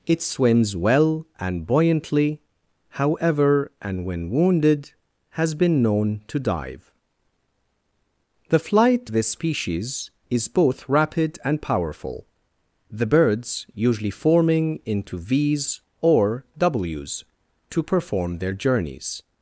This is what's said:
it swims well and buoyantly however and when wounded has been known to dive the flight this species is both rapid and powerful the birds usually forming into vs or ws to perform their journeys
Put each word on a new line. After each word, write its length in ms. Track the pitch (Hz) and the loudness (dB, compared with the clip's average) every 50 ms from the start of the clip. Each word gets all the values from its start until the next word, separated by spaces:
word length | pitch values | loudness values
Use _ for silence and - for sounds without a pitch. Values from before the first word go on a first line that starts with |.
| _ | _
it 160 | - 165 160 - | -2 -2 -2 -2
swims 520 | - - - 127 120 113 117 113 104 98 | -10 -2 2 4 4 6 4 2 2 -2
well 520 | 87 87 107 127 143 156 156 156 156 160 _ _ - | 0 2 2 4 4 4 2 0 -4 -8 _ _ -8
and 260 | 95 92 92 87 80 | -6 -4 -4 -4 -2
buoyantly 720 | 82 120 151 165 165 165 156 - - 143 147 147 147 151 151 _ _ _ _ _ _ _ _ _ _ | 0 2 2 2 2 0 0 -2 -2 0 0 0 0 -2 -8 _ _ _ _ _ _ _ _ _ _
however 800 | - - 139 147 165 - 175 170 151 147 143 143 143 143 139 - _ _ | -6 -2 -2 0 0 0 0 0 2 2 2 4 2 2 0 -4 _ _
and 240 | - 101 95 92 87 | -6 -6 -4 -4 -4
when 260 | 92 90 85 85 85 | -4 -4 -4 -4 -2
wounded 640 | 107 143 175 190 185 160 147 151 151 147 143 - _ _ _ _ _ _ _ _ | 0 2 2 2 2 4 4 2 2 2 -2 -16 _ _ _ _ _ _ _ _
has 240 | _ - 165 165 156 | _ -4 -2 -2 0
been 280 | 151 180 175 165 139 | 0 2 2 4 4
known 380 | 117 110 104 104 107 107 107 104 _ - | 4 2 2 2 0 -2 -4 -6 _ -8
to 100 | - 143 | -8 -4
dive 540 | 127 113 90 80 67 65 65 65 _ _ _ _ _ _ _ _ _ _ _ _ _ _ _ _ _ _ _ _ _ _ _ _ _ _ _ _ _ _ _ _ _ _ | -2 -2 -4 -4 -6 -10 -12 -14 _ _ _ _ _ _ _ _ _ _ _ _ _ _ _ _ _ _ _ _ _ _ _ _ _ _ _ _ _ _ _ _ _ _
the 120 | 165 151 | 0 0
flight 500 | - - 202 208 233 247 254 240 247 - | 0 2 2 4 4 4 2 0 -2 -2
this 160 | 107 110 113 | -2 0 0
species 840 | - - _ - 165 147 - - - 82 85 104 127 131 - - - _ _ _ _ | 0 -6 _ -4 -4 -4 -4 -4 -4 -4 -4 -4 -6 -10 -12 -12 -14 _ _ _ _
is 180 | 123 120 - | -2 -2 -2
both 400 | - _ 185 170 127 131 - - | 0 _ 2 2 2 2 -2 -4
rapid 500 | - 135 151 156 151 - 170 160 156 156 - - | 0 0 0 0 0 0 -2 -2 -2 -4 -6 -4
and 180 | 139 151 151 | -2 -2 -2
powerful 640 | - - 123 98 85 78 76 - - 67 64 - - _ _ _ _ _ _ _ _ _ _ _ _ _ | -2 -2 -2 -2 -2 -4 -6 -8 -10 -10 -10 -10 -14 _ _ _ _ _ _ _ _ _ _ _ _ _
the 180 | 107 107 120 | -6 -4 0
birds 600 | 110 143 160 165 120 104 117 120 - - - - - _ | 2 4 4 4 4 2 0 -4 -10 -12 -12 -12 -14 _
usually 380 | 101 110 123 117 101 104 101 | -2 0 0 0 0 -4 -6
forming 680 | - - - 156 165 170 165 165 160 160 160 160 156 - _ | -6 0 2 4 4 4 4 4 2 2 0 -2 -4 -6 _
into 340 | 113 107 101 98 - - 90 | -4 -4 -4 -4 -6 -10 -10
vs 600 | 85 104 127 143 147 147 147 143 139 - - - _ _ _ _ | -2 0 0 0 2 0 0 -2 -4 -8 -8 -10 _ _ _ _
or 440 | - 165 160 120 101 101 113 131 - _ _ | 2 4 4 4 4 2 -2 -6 -10 _ _
ws 680 | 156 175 175 151 110 90 85 80 73 71 73 - - - _ _ _ _ _ _ _ _ _ | -2 0 0 0 0 -2 -2 -4 -6 -8 -10 -12 -14 -14 _ _ _ _ _ _ _ _ _
to 140 | - 160 - | -4 -4 -2
perform 560 | - 190 175 - - 107 95 87 87 87 82 | 0 -2 -2 -2 -2 -2 -2 -2 -2 -4 -4
their 140 | 92 95 98 | -4 -4 -6
journeys 680 | 98 - 135 127 113 87 71 65 65 - - - - _ _ _ _ | -2 0 0 0 0 -2 -4 -8 -12 -12 -12 -12 -14 _ _ _ _